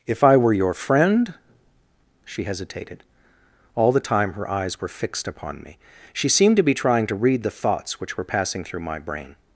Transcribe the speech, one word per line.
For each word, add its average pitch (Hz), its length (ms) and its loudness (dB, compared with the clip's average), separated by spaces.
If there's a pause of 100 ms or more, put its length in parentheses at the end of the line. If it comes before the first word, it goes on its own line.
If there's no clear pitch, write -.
If 117 160 0
I 139 120 8
were 117 180 4
your 95 200 2
friend" 190 640 2 (880)
She - 200 -8
hesitated. 92 580 -10 (720)
All 117 160 2
the 135 80 2
time 104 340 0
her 101 160 -8
eyes 95 300 -4
were 92 80 -8
fixed - 400 -8
upon 73 340 -12
me. 76 160 -18 (360)
She - 160 -2
seemed 214 260 4
to 202 80 4
be 147 100 4
trying 120 340 2
to 104 80 -4
read 120 280 2
the 104 80 -2
thoughts - 480 -4
which - 180 -8
were 92 80 -4
passing 95 380 -4
through 87 200 -10
my 80 180 -8
brain. 73 380 -10 (180)